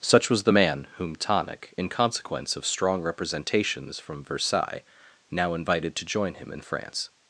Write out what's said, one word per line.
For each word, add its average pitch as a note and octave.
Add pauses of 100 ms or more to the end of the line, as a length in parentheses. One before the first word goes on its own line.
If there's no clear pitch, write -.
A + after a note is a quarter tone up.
Such -
was G#2
the A2
man E2+ (120)
whom E2
Tonic, -
in F#2
consequence -
of -
strong F#2
representations E2
from C#2+
Versailles, - (480)
now F2
invited E2
to -
join G2+
him -
in C#2+
France. - (200)